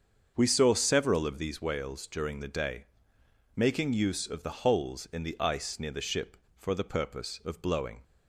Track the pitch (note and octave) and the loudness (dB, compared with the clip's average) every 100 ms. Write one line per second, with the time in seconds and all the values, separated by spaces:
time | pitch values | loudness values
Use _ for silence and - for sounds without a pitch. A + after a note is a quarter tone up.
0 | _ _ _ - A#2+ - B2+ G#2+ - C#3+ | _ _ _ 2 2 6 6 6 4 4
1 | C#3 F2 D2+ C#2 D#2+ C#2+ D#2+ C#2+ C2+ C2+ | 4 2 2 -2 -6 -4 -4 -2 -4 -8
2 | - E2 D2+ C#2+ C#2+ D#2+ D2 A#1+ - _ | -8 -4 -4 -4 -6 -4 -4 -6 -16 _
3 | _ _ _ _ _ - B2 C3+ D3+ A2+ | _ _ _ _ _ 2 2 2 0 2
4 | G#2 F#2 - D#2+ D#2+ - B2+ G2+ C2 C2 | 2 0 -6 -6 -8 0 2 4 0 -8
5 | - E2 D#2+ - E2 C#2+ - - D#2 C#2 | -8 -6 -6 0 0 0 -6 -6 -6 -4
6 | - F2 - - _ _ - F#2+ G2 F2+ | -4 -4 -6 -14 _ _ -4 -2 0 -2
7 | D2 C2 - - D#2+ - F2+ D#2+ B1+ A1+ | -2 -6 -10 -8 -8 -4 0 0 -2 -10
8 | _ _ | _ _